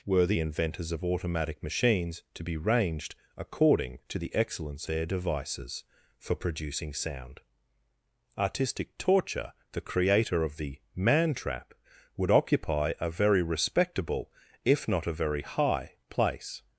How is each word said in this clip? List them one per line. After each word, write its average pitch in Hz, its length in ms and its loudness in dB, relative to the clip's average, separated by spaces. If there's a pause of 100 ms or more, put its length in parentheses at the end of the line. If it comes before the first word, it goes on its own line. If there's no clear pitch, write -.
Were 92 200 6
the 87 140 2
inventors 80 520 -2
of 80 120 -4
automatic 87 580 -2
machines 95 600 0 (100)
to - 100 -10
be 82 140 -4
ranged 87 580 0 (220)
according 76 640 2 (100)
to - 80 -6
the 82 160 -4
excellence 76 540 -4
their 80 200 -2
devices 82 760 -4 (340)
for - 180 -2
producing 76 580 -4
sound 65 460 -8 (960)
artistic - 600 -2
torture, - 560 0 (180)
the - 100 -4
creator 92 640 2
of 73 140 -2
the 69 240 -6 (140)
man 143 380 2
trap - 400 -8 (440)
would 92 140 2
occupy 80 680 2
a 85 100 -2
very 101 340 2
respectable 82 840 -2 (360)
if 139 220 2
not 90 200 0
a 82 60 -2
very 76 300 0
high 87 520 -2 (140)
place. - 540 -2 (160)